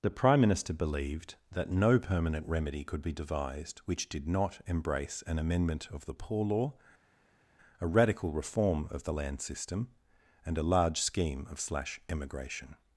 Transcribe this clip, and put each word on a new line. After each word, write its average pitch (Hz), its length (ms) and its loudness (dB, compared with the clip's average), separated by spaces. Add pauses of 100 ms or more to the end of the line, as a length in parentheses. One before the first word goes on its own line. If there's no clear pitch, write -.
The 107 60 2
Prime 131 320 6
Minister 101 320 4
believed 76 640 -2 (160)
that - 180 -2
no 107 300 6
permanent 82 480 0
remedy 76 360 -2
could 76 200 -6
be 82 80 -2
devised 73 760 -6
which - 240 -4
did 73 180 -6
not 95 380 0
embrace 76 600 -2
an 80 100 0
amendment 82 540 0
of 71 140 -12
the - 100 -8
poor 107 280 -4
law, 110 300 0 (1080)
a 90 40 -2
radical 98 460 4
reform 78 580 0
of 71 140 -6
the 80 80 -4
land 71 300 -4
system, - 480 -6 (580)
and 82 100 -2
a 78 60 0
large 85 380 4
scheme 71 500 -2
of/ 76 80 -12
slash - 500 -6
emigration. 67 680 -8 (200)